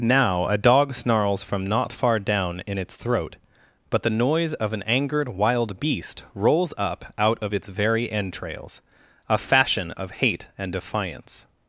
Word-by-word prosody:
Now, 115 -7 +4
a 105 - +2
dog 130 +5 +5
snarls 105 -5 +1
from 100 -1 -4
not 110 +5 0
far 120 -3 +2
down 95 -4 -1
in 100 -1 -4
its 95 - -7
throat, - - -2 0.6
but - - +2
the - - +1
noise 150 +9 +1
of 110 -1 -3
an 105 - -3
angered 140 +4 +1
wild 110 -1 0
beast 145 - -3
rolls 155 - +2
up 100 -1 -5
out 110 +2 +3
of 105 0 -3
its 100 -1 -3
very 110 +4 0
entrails 100 -4 -6 0.5
a - - +4
fashion - - +3
of - - -8
hate - - 0
and 95 -2 -6
defiance. 90 0 -6
110 Hz, 165 wpm, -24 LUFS, 100-125 Hz, 0.6 s, dog